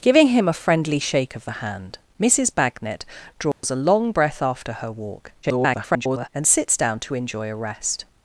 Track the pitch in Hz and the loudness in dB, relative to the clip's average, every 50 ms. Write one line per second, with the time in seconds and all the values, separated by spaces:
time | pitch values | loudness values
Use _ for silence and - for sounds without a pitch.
0 | - 247 254 311 311 262 240 247 196 170 160 - - - 165 160 156 156 147 147 | 4 8 8 8 8 8 6 4 4 2 0 0 2 2 2 2 2 0 0 -2
1 | - - - 143 131 - - 113 - - 120 - 123 107 101 98 95 92 - - | -2 0 0 0 0 -2 -8 -12 -12 -10 -10 -8 -8 -8 -8 -8 -12 -14 -16 -20
2 | _ _ _ - 208 247 - - 262 - _ - 139 123 _ - - 107 - - | _ _ _ -2 2 2 2 2 2 0 _ 0 0 0 _ -6 -8 -8 -8 -10
3 | - - - - - - _ _ - 151 139 _ - - 131 131 135 160 196 220 | -12 -18 -18 -20 -20 -20 _ _ -2 -2 -2 _ -4 -4 -4 0 2 2 2 2
4 | 233 233 214 170 151 151 - - 143 131 127 - - - 113 - - 113 113 113 | 2 0 2 2 0 0 0 -2 -2 -2 -2 -4 -8 -12 -10 -8 -10 -10 -10 -10
5 | 107 104 - - _ - _ _ - 147 131 127 127 143 123 113 - - - 123 | -10 -10 -10 -12 _ -20 _ _ -4 -2 0 2 2 2 0 0 0 0 0 0
6 | - 131 131 123 123 - _ 139 151 - - 320 - - - - 127 120 110 113 | 2 -2 -2 -2 -6 -8 _ -2 0 2 2 2 2 -2 -2 0 0 -2 -2 -4
7 | - - 143 123 123 120 - 110 107 107 107 107 113 107 107 - - - - - | -6 -6 -6 -6 -6 -6 -6 -6 -6 -6 -6 -8 -8 -8 -10 -8 -6 -6 -6 -6
8 | - _ _ _ | -10 _ _ _